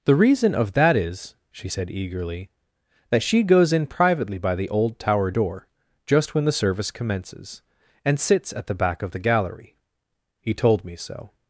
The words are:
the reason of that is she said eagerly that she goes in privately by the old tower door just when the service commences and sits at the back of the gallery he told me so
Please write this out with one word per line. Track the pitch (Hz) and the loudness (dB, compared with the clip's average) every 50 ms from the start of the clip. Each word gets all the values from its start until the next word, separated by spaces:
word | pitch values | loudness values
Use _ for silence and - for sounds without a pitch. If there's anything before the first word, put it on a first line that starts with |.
| _ | _
the | - 139 | 4 4
reason | 147 208 254 277 262 233 214 131 | 6 6 4 4 4 2 0 2
of | - 117 98 - | 0 -2 0 2
that | 131 151 170 151 | 2 2 4 4
is | 110 90 85 90 - - - _ _ _ _ | 2 0 -2 -6 -10 -14 -18 _ _ _ _
she | _ - - | _ -12 -10
said | 95 - 95 90 87 | -8 -6 -6 -6 -6
eagerly | 85 95 95 90 90 90 87 85 85 87 95 _ _ _ _ _ _ _ _ _ _ _ _ _ | -6 -6 -6 -6 -6 -6 -6 -6 -6 -8 -10 _ _ _ _ _ _ _ _ _ _ _ _ _
that | - 113 - | 0 0 0
she | - - 226 220 | 2 2 2 4
goes | 180 185 185 175 156 160 | 6 6 6 6 4 2
in | 160 156 | -2 -2
privately | - - - 180 180 175 151 113 101 98 90 | -4 0 2 2 2 2 0 -2 -6 -6 -4
by | 87 92 92 | -2 -2 -2
the | 90 95 - | -2 -4 -2
old | 98 107 113 117 113 _ | 0 0 0 0 -2 _
tower | - 110 104 104 98 92 | 0 0 2 2 0 0
door | 92 117 107 85 95 92 _ _ _ _ _ _ _ _ _ | 0 0 -2 -2 -4 -10 _ _ _ _ _ _ _ _ _
just | - 139 151 151 - - | 2 2 2 2 2 -2
when | 156 147 | 0 0
the | 151 | 0
service | 143 - - 98 92 98 101 - | -2 0 0 0 0 -2 -6 -8
commences | _ - 120 113 101 92 92 - - - - - - - _ _ _ _ _ _ _ _ _ | _ -6 -4 -4 -4 -4 -6 -12 -18 -18 -18 -18 -20 -20 _ _ _ _ _ _ _ _ _
and | 139 143 139 | -2 -2 0
sits | - - 202 185 _ - | 2 0 0 0 _ -6
at | - - - | -10 -10 -6
the | - 101 | -6 -2
back | 92 95 90 87 - | 0 0 -2 0 -2
of | 104 90 | -8 -8
the | - 92 | -8 -2
gallery | 92 113 117 113 95 87 90 85 - - _ _ _ _ _ _ _ _ _ _ _ _ _ _ | 0 2 2 2 0 -2 -6 -12 -16 -20 _ _ _ _ _ _ _ _ _ _ _ _ _ _
he | _ 110 104 | _ -4 -2
told | - - 117 110 95 95 | 2 4 4 4 2 0
me | 90 87 | -12 -14
so | - - - - - - - _ _ _ | -14 -14 -12 -12 -14 -14 -18 _ _ _